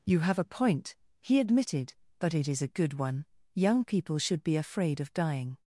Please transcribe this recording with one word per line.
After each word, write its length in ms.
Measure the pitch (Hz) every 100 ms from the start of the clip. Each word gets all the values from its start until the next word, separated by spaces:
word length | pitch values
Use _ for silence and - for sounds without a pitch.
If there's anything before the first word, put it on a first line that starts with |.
"You 140 | - 180
have 200 | 170 190
a 40 |
point," 520 | 165 - 254 143 - - _ _
he 200 | - 269
admitted, 540 | 214 240 254 147 127 _ - _
"but 140 | 175
it 140 | 160 143
is 140 | 135
a 60 | 139
good 260 | - 156
one. 320 | 139 131 135 - _ _
Young 320 | - 190 247
people 320 | 233 196 - 151
should 260 | - 165
be 120 | -
afraid 440 | 156 156 - 170 143
of 140 | 143
dying." 440 | - 165 139 127 131 _